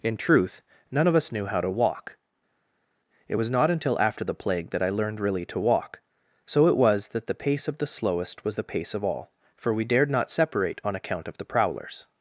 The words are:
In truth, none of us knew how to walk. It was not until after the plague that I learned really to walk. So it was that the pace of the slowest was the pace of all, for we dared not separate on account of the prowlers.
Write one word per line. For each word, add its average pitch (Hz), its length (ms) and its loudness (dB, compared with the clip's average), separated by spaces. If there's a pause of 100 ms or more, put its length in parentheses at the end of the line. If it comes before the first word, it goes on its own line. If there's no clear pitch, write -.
In 113 140 -2
truth, 107 460 4 (260)
none 147 180 2
of 165 80 2
us 160 160 2
knew 104 140 -2
how 98 160 -2
to 90 80 0
walk. 107 480 -2 (1120)
It 101 80 -2
was 113 140 -2
not 131 200 2
until 151 300 0
after 107 240 0
the 87 100 -2
plague 90 360 -2
that 90 120 0
I 92 60 2
learned 107 320 -2
really 95 260 0
to - 140 -4
walk. 104 400 0 (460)
So 151 200 4
it 147 100 4
was 107 320 4
that - 180 -6
the - 80 -4
pace 143 340 -2
of 147 80 -8
the 147 100 -4
slowest 90 560 -2
was 107 140 -2
the 107 80 -4
pace - 300 -6
of 101 100 -4
all, 85 280 -4 (240)
for - 180 -2
we 110 120 0
dared 123 240 2
not 131 220 -2
separate 104 520 0
on 101 120 -2
account 92 320 -6
of 82 100 -12
the - 80 -8
prowlers. - 640 -2 (140)